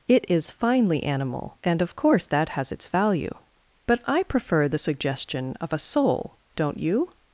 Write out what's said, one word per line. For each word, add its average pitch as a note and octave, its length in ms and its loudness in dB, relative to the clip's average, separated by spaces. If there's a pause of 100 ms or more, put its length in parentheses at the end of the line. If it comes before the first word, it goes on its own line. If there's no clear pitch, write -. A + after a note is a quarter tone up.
It B3 220 4
is E3+ 220 0
finely A3+ 520 2
animal, C3+ 600 -4
and E3+ 180 2
of F3 140 -2
course D4+ 320 2
that D3 220 0
has - 220 -6
its - 160 -10
value; F#3+ 440 0 (540)
but A#3+ 220 2
I D4+ 160 0
prefer D#3+ 440 0
the C#3+ 120 -2
suggestion C3+ 840 -4
of - 140 -6
a D3+ 60 -4
soul, - 580 0 (180)
don't D3+ 220 -2
you? G#3+ 360 -2 (200)